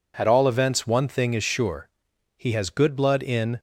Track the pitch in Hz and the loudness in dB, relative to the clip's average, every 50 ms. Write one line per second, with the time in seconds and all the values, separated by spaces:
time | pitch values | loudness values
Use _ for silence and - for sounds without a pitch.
0 | _ _ _ - 104 110 117 131 139 135 113 123 131 131 127 - - 110 117 127 | _ _ _ -2 2 4 4 4 4 2 2 2 0 0 -2 -4 -2 0 0 0
1 | 143 131 - - 123 120 117 110 - - - - 120 98 80 71 - _ _ _ | 0 0 -2 -2 -2 0 0 -2 -2 -4 -2 -2 -2 -2 -4 -8 -14 _ _ _
2 | _ _ _ _ _ _ _ _ - 127 110 110 98 87 _ - 143 156 139 131 | _ _ _ _ _ _ _ _ -6 -4 -2 -2 -4 -4 _ 0 0 0 2 0
3 | 139 135 139 135 131 135 123 117 110 113 120 - | 0 0 0 0 -2 -2 -2 -2 0 -2 -2 -4